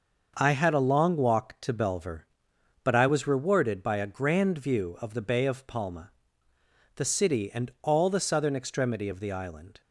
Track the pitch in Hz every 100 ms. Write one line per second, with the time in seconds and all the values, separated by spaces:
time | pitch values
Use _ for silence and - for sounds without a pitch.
0 | _ _ _ - 139 135 165 147 131 143
1 | 170 165 123 110 - - - 113 104 90
2 | 87 82 _ _ _ _ _ _ - 120
3 | 135 147 143 135 160 196 117 95 113 104
4 | 101 - 139 175 196 165 139 117 90 85
5 | 110 113 101 120 135 131 - 117 98 85
6 | 92 _ _ _ _ _ _ _ _ -
7 | 139 - 196 127 98 120 123 _ - 151
8 | 185 190 - 156 147 135 - - 127 110
9 | 101 92 101 92 92 78 87 - _